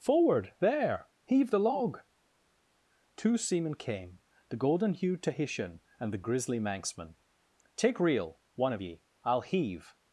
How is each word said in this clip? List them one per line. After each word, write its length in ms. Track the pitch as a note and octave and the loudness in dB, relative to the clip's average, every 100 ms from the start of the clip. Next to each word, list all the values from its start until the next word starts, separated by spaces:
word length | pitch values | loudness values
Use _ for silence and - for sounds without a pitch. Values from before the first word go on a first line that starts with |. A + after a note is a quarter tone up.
"Forward, 540 | - D#4 E4 C3+ F#2+ _ | 4 6 6 4 0 _
there! 500 | F#3+ D4 G#3 G2 - _ | 0 2 0 -2 -6 _
Heave 260 | - C4 C4 | 2 2 4
the 80 | G3+ | 2
log!" 420 | G#3+ C#4+ A#3 - _ _ _ _ _ _ _ _ _ _ _ | 2 2 -2 -4 _ _ _ _ _ _ _ _ _ _ _
Two 220 | - A3 A#3 | -2 0 0
seamen 380 | - F3+ D#3+ | 0 -2 -2
came. 420 | D3 - G2+ F#2 F#2 _ _ _ | -6 -6 -6 -8 -18 _ _ _
The 80 | A#2 | -2
golden 380 | C3+ E3+ G#3+ | 0 2 0
hued 260 | F3 F#3 F3+ | 0 -2 0
Tahitian 580 | - C#3+ C#3+ - F#2 E2+ _ _ | -4 -2 -4 -4 -6 -10 _ _
and 120 | A2+ | -6
the 60 | G2+ | -4
grizzly 420 | F#2 B2+ B2 A#2+ | -2 -2 -2 -2
Manxman. 540 | G#2 G2 - - E2 - _ _ _ _ _ | -2 -4 -6 -10 -16 -18 _ _ _ _ _
"Take 240 | - A3+ B3 | 0 0 2
reel, 400 | F3 B2 E2 - _ | 2 2 -2 -10 _
one 180 | - C3 | -2 -2
of 80 | A2 | 0
ye, 240 | F#2 E2+ _ _ | -6 -10 _ _
I'll 160 | A#2+ B2 | -2 -2
heave." 560 | - F#3+ B2 F2 - _ _ | 0 -2 0 -4 -12 _ _